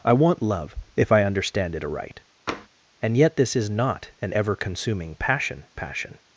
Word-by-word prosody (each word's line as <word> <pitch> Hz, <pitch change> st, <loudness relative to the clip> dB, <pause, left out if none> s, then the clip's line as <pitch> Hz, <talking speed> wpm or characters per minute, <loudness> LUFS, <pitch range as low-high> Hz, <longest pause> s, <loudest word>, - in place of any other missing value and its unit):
I 120 Hz, -, +6 dB
want 160 Hz, +7 st, +5 dB
love, 105 Hz, -3 st, -2 dB, 0.2 s
if -, -, +3 dB
I 105 Hz, -2 st, +8 dB
understand 95 Hz, -3 st, -1 dB
it 80 Hz, -, -6 dB
aright. 75 Hz, -, -7 dB, 0.8 s
And 110 Hz, +2 st, 0 dB
yet 155 Hz, +1 st, +6 dB
this 130 Hz, -2 st, +3 dB
is 110 Hz, -4 st, +1 dB
not 120 Hz, +5 st, -1 dB
an -, -, -4 dB
ever 105 Hz, -1 st, +1 dB
consuming 90 Hz, -4 st, -4 dB
passion -, -, -1 dB
passion. -, -, -7 dB
105 Hz, 170 wpm, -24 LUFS, 95-120 Hz, 0.8 s, I